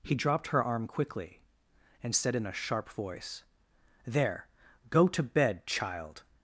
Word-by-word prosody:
He 150 - +1
dropped 145 +5 +1
her 140 -4 +3
arm 115 -1 -2
quickly, - - -5 0.6
and 120 -2 -1
said 125 -1 +4
in 115 -4 -1
a 95 - -7
sharp - - -3
voice: - - -8 0.6
"There! - - 0 0.4
Go 170 +7 +7
to 175 -2 0
bed, 125 - +2
child!" 80 -3 -4
125 Hz, 150 wpm, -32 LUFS, 115-150 Hz, 0.6 s, Go